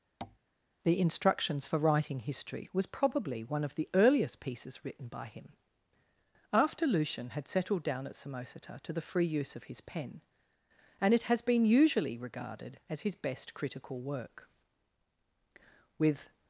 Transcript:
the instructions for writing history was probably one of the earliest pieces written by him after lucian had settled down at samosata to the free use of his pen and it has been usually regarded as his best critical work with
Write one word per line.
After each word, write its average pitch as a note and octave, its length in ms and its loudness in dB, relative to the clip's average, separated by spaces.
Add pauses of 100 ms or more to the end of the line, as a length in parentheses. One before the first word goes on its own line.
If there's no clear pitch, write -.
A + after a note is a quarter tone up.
(840)
the F3 160 4
instructions D#3+ 680 2
for D#3+ 100 0
writing D3 440 2
history - 520 -6
was F#3+ 140 0
probably F#3 580 -2
one D3 200 -2
of C#3 100 -6
the - 180 -2
earliest G#3+ 480 4
pieces - 420 -8
written B2 260 -10
by A#2+ 180 -8
him - 260 -16 (1000)
after C#4+ 320 2
lucian D#3 440 0
had C#3 180 -6
settled F#3 340 0
down C3+ 260 -4
at - 80 -10
samosata B2+ 680 -12
to - 120 -8
the D#3+ 80 -2
free F3 260 0
use D3+ 280 -2
of D3 100 -12
his - 140 -12
pen D3+ 420 -10 (800)
and G3+ 140 6
it A#3 80 2
has A#3 180 2
been A#3+ 240 4
usually G#3+ 520 6
regarded A#2+ 600 -8 (120)
as D#3 120 -4
his G3 140 -2
best - 400 -6
critical C3 460 -6
work B2+ 480 -8 (1500)
with D#3 340 2 (200)